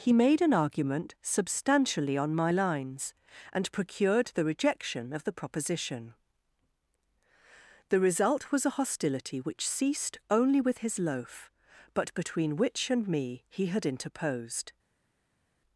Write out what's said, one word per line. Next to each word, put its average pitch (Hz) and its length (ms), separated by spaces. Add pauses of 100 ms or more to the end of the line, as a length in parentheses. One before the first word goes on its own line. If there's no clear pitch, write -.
He 240 120
made 247 300
an 320 120
argument 151 680
substantially 196 960
on 147 160
my 165 200
lines, 147 640 (360)
and 190 200
procured 208 640
the 165 100
rejection 156 680
of 151 140
the - 80
proposition. 139 800 (1800)
The 196 100
result 185 520
was 285 160
a 269 100
hostility 139 640
which - 260
ceased - 520 (100)
only 262 300
with 254 200
his 226 200
loaf, 135 500 (440)
but - 200
between 160 440
which - 340
and 240 160
me 131 420
he 190 180
had 185 180
interposed." 131 880 (1040)